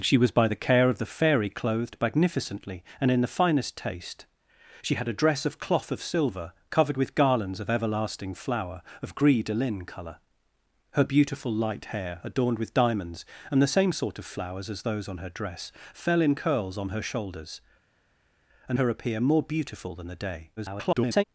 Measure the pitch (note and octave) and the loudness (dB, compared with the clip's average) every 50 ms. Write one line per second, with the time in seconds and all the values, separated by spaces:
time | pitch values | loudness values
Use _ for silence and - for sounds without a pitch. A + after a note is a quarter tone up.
0 | G2 - C#3 A#2+ A#2+ A2+ - B2 A2+ G#2+ G#2 - - - B2+ B2 B2+ B2+ B2 - | 2 4 4 6 4 6 6 4 4 4 0 -2 2 4 6 6 6 4 2 0
1 | C3+ - - - E3 D#3 D3+ A#2+ G#2 G2+ - - - A#2 A2 A2+ A#2+ - - _ | -6 -8 -2 0 2 2 4 2 0 -2 -4 -4 -2 -2 0 -2 -4 -6 -2 _
2 | A#2+ A2+ - D3 F3 F3 - C3+ - - G#2 G2+ - G2+ F#2+ F2+ _ - - - | -2 0 2 2 2 2 2 -2 -4 -4 -10 -10 -8 -10 -12 -12 _ -18 -6 0
3 | C#3 B2+ B2+ B2 B2 A#2+ - - F3+ F3 D#3 C#3 A#2 - _ - - A2+ F2+ F2 | 2 2 4 4 2 0 2 2 2 4 4 2 0 -4 _ -6 -6 -6 -6 -6
4 | - - - - - _ _ _ _ _ _ _ _ - - - - - D3 - | -12 -14 -14 -16 -18 _ _ _ _ _ _ _ _ -20 -20 -12 -4 -4 -2 -2
5 | A#2+ A#2 G#2+ - D3+ D#3 D3+ C#3 - D3 - _ - - F#3 D3+ - - C3 A#2 | -2 -4 0 2 2 2 2 2 -2 -4 -4 _ -2 0 0 0 0 -2 -8 -6
6 | - - - E3+ D3+ B2 G2 F#2 E2 F2 _ _ _ _ - D#3+ D#3 C3+ C#3 C3 | -6 -2 0 0 0 0 0 -4 -10 -10 _ _ _ _ 4 4 4 4 2 0
7 | C3+ - _ - C#3+ C3+ B2+ A#2 G2+ F#2 F#2+ F#2 G#2 G#2 A#2 A2+ A2+ G#2+ G#2+ G#2+ | 0 0 _ 4 4 4 4 2 0 -4 -4 -6 -2 -2 0 0 0 0 0 -2
8 | A2 G#2+ - - G2+ F#2+ F#2 - - - B2 A2+ F#2+ F2+ E2+ F2 _ - - - | -2 -4 -6 -8 -8 -8 -8 -8 -4 -4 -2 -2 -4 -6 -10 -14 _ -20 -12 -12
9 | - - - - C#3+ D3 C#3 A2+ G#2+ - G#2+ A2 C3+ B2+ G#2+ F#2+ F2+ - - - | -12 -10 -2 4 6 6 6 4 2 0 -2 0 0 -2 -4 -6 -8 -12 -12 -12
10 | F2 E2 D2+ _ _ _ _ _ _ _ _ _ _ _ _ _ _ _ - D3 | -12 -12 -14 _ _ _ _ _ _ _ _ _ _ _ _ _ _ _ 0 0
11 | C3+ - C3+ D3 C#3+ - C#3 - - B2+ A2 A2 A2 A2 G#2 - - - - G#2+ | 0 4 4 4 4 4 0 -6 -6 -4 -2 0 0 -2 -2 -6 -8 -8 -6 -6
12 | F#2 F2 F2 E2+ - A#2 - - B2+ B2 A#2+ G#2+ A2+ - _ - B2 A#2+ A2+ G#2 | -4 -6 -8 -8 -10 -4 0 0 2 2 0 -2 -4 -2 _ 2 2 4 2 -2
13 | F2 F2 E2+ - - - - - - - C#3+ C3+ C#3 C#3 - G3 F#3+ F#3+ E3 - | -4 -6 -10 -12 -14 -18 -20 -20 -10 0 4 4 4 6 4 2 2 2 0 0
14 | - G#2 - - - - - - F#2 F2+ F#2 F#2+ G2 A2+ G#2 - - A#2 G#2+ G#2+ | -4 -4 -4 -8 -12 -10 -8 -8 -8 -6 -8 -8 -6 -6 -8 -4 -4 -4 -2 -2
15 | F#2+ - F#2+ E2 F#2 F2+ - - G#2 F#2 F2 - - - _ - - - - - | -4 -6 -8 -8 -8 -10 -8 -6 -8 -8 -8 -10 -14 -16 _ -20 -20 -20 -20 -4
16 | - F3 E3+ E3+ E3 D3 C#3 C#3+ - E3+ D3 A#2 G2 F#2 F#2 G2+ G2 F#2+ G2+ A2 | 0 2 2 4 4 2 2 2 0 0 2 2 0 -2 -4 -4 -4 -4 -4 -4
17 | G2+ - - A#2+ G#2 F#2+ F2 E2+ D#2+ - - - _ _ _ _ _ _ _ _ | -4 -4 -4 -4 -4 -4 -8 -10 -12 -12 -16 -18 _ _ _ _ _ _ _ _
18 | _ _ _ _ _ _ _ _ _ _ _ _ _ - B2 B2+ C3 A#2+ A2+ - | _ _ _ _ _ _ _ _ _ _ _ _ _ -2 0 2 2 2 0 -2
19 | - B2 A2+ A2 A#2+ C3+ D#3 D#3+ C#3+ - D3+ D#3+ C#3+ - - - - - F2+ - | -2 -2 0 2 2 4 4 2 2 0 -4 -4 -4 -4 -8 -10 -10 -10 -8 -8
20 | F2 F2 F2+ - - F#2+ F2 E2 D#2+ - _ A2 G#2+ F#2+ G2 G2+ - - D3+ A#2+ | -8 -10 -8 -6 -6 -6 -6 -6 -12 -14 _ -10 -8 -8 -8 -4 -2 0 2 2
21 | A#2+ B2 - G3+ G3+ _ | 2 2 2 0 0 _